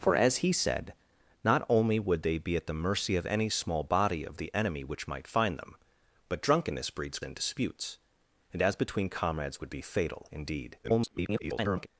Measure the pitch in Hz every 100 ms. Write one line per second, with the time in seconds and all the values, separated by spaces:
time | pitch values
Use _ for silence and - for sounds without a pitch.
0 | 196 170 123 - 180 175 - 62 - -
1 | _ _ _ _ 110 131 - 113 113 110
2 | 101 85 82 82 87 85 - 78 87 101
3 | - 90 - 107 110 - - 80 76 92
4 | 101 82 - 82 92 104 110 73 67 73
5 | - 67 - 113 110 76 - - _ _
6 | _ _ _ 90 - 160 - 69 - -
7 | 73 - 69 64 - - 101 - - -
8 | _ _ _ _ _ 87 92 110 127 -
9 | 95 - 85 78 71 - 71 71 - 104
10 | 78 - - 78 73 76 62 - - 113
11 | 117 - 90 107 76 - 101 92 -